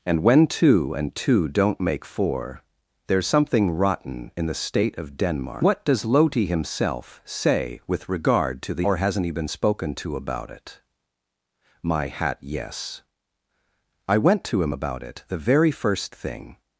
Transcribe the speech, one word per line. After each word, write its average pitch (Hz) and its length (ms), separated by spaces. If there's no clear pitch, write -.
And 82 180
when 139 240
two 95 480
and 73 180
two 101 340
don't 98 320
make 80 240
four, 65 600
'there's 95 220
something 117 460
rotten 80 680
in 85 80
the 78 100
state - 420
of 73 200
Denmark.' 71 440
What 190 220
does 127 220
Loti 131 400
himself 80 800
say 67 600
with 90 220
regard 82 540
to - 120
the? 90 120
Or 98 100
hasn't 92 300
he 85 80
been 78 160
spoken 87 480
to 76 200
about 64 360
it?" - 300
"My 80 240
hat, 69 360
yes! 69 600
I 107 120
went 180 240
to 95 180
him 76 100
about 69 320
it 60 280
the 90 80
very 139 340
first - 420
thing. 58 440